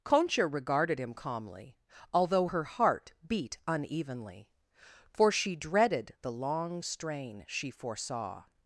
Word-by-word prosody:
Concha 300 - +5
regarded 150 +1 +1
him 125 -2 -6
calmly, 115 -2 -9 0.4
although 180 +1 +5
her 175 -3 0
heart 225 - +2
beat 170 - -3
unevenly, 145 - -5 0.6
for 215 0 +7
she 195 -4 +1
dreaded 200 +10 +3
the 125 - -5
long 165 +7 -3
strain 140 -13 -6
she 140 -3 -3
foresaw. 110 - -6
155 Hz, 120 wpm, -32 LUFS, 130-175 Hz, 0.6 s, for